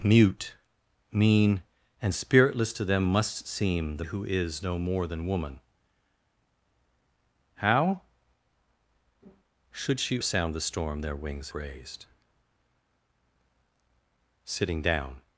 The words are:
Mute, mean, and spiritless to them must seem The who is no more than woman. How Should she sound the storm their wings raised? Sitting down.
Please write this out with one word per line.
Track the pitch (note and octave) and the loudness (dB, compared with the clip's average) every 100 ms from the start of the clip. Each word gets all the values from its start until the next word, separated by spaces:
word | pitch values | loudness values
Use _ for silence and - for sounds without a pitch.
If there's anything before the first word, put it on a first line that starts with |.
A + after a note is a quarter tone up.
Mute, | G2+ A2+ G2+ - - - _ _ _ _ _ | 8 8 8 4 -12 -14 _ _ _ _ _
mean, | G#2 G#2+ G#2+ G#2 G2 - _ _ _ | 2 4 6 4 2 -4 _ _ _
and | G#2 | -4
spiritless | - - C3 C3+ B2 A2 | -4 4 6 6 2 -4
to | - | -4
them | F#2+ F#2+ | 0 2
must | F#2 G2 A2 - - | 4 2 0 -8 -12
seem | - G2 F2 D#2 D2+ | -4 -2 -2 -4 -6
The | |
who | E2 G2+ | -8 -8
is | F#2+ F#2 E2+ E2 | -4 -4 -4 -6
no | F#2 F2 | -6 -4
more | F2 F#2 F2 | -2 -4 -4
than | E2 F2 | -6 -4
woman. | F#2+ D2 C#2 _ _ _ _ _ _ _ _ _ _ _ _ _ _ _ _ _ _ _ - | -4 -4 -12 _ _ _ _ _ _ _ _ _ _ _ _ _ _ _ _ _ _ _ -4
How | G2+ B2 E3+ F#3 _ _ _ _ _ _ _ _ _ _ _ _ - _ _ _ _ | 0 2 2 -2 _ _ _ _ _ _ _ _ _ _ _ _ -20 _ _ _ _
Should | - - C3+ | -8 -4 -4
she | - B2 | -2 -4
sound | - F#2+ E2 | -2 0 -2
the | D#2+ | -4
storm | - F#2+ D#2 D2 | -6 -4 -4 -4
their | D2+ C#2+ | -6 -6
wings | D2+ C#2+ C#2+ | -8 -10 -10
raised? | D#2 C#2+ C2 C2 - - _ _ _ _ _ _ _ _ _ _ _ _ _ _ _ _ _ _ _ _ _ _ _ | -10 -10 -12 -16 -18 -20 _ _ _ _ _ _ _ _ _ _ _ _ _ _ _ _ _ _ _ _ _ _ _
Sitting | - - F2+ D#2+ | -12 -6 -4 -2
down. | E2+ D#2 C2+ C2+ _ | 0 -2 -4 -14 _